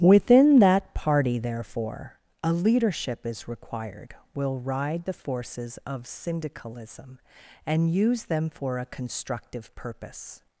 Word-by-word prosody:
Within 245 +10 +9
that 190 -3 +6
party, 145 -5 +1
therefore, 115 -2 -7 0.3
a 165 - +1
leadership 190 - +1
is 115 -1 -8
required 110 -3 -10 0.2
will 135 -2 -3
ride 140 +6 -4
the 190 - -3
forces 120 -5 -8
of 130 -2 -8
"syndicalism" 130 -6 -9 0.5
and 165 +2 +1
use 225 +5 +1
them 160 -1 -2
for 130 -4 -5
a 125 - -7
constructive 125 -1 -8
purpose. - - -12
140 Hz, 120 wpm, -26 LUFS, 120-175 Hz, 0.5 s, Within